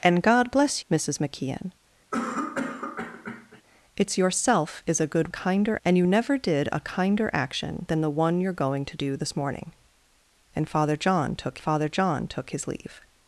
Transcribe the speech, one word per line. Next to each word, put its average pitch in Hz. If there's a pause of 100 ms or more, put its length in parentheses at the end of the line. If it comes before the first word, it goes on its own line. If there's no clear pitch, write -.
"And 175
God 247
bless -
Missus 151
McKeon; 143 (2250)
it's -
yourself 185
is 160
a 156
good 165
kinder; 202
and 180
you 180
never 233
did 147
a 165
kinder 202
action -
than 160
the 156
one 165
you're 185
going 139
to -
do 139
this -
morning!" 143 (800)
and 156
Father 151
John 151
took -
Father 151
John 175
took -
his -
leave. - (280)